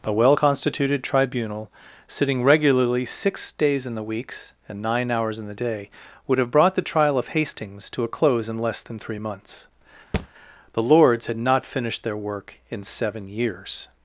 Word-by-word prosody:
A 110 - -2
well 120 +7 +6
constituted 140 -1 +2
tribunal, 120 -6 -1 0.4
sitting 135 -3 0
regularly 130 -4 +4
six 195 +10 0
days 140 -3 0
in 120 - -6
the 110 - -6
weeks, 110 +3 -7 0.2
and 100 - -9
nine 120 +3 -1
hours 110 -2 -1
in 110 - -9
the 105 - -11
day, 110 -3 -5 0.4
would 130 - +2
have 125 -2 +1
brought 180 +7 +5
the - - +1
trial 150 -5 +2
of 125 - -2
Hastings 110 -10 -4
to 125 - -3
a - - -1
close 120 -3 +1
in 115 0 -5
less 115 -1 -2
than 115 -2 -11
three 110 0 -8
months. 105 -2 -9 1.0
The 115 - -1
Lords 120 -3 +6
had 115 -1 -3
not 130 +3 +2
finished 120 -5 -4
their 110 -2 -4
work 105 -1 -8
in 110 -4 -7
seven 105 0 -2
years. 105 -3 -3
120 Hz, 180 wpm, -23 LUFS, 110-135 Hz, 1.0 s, well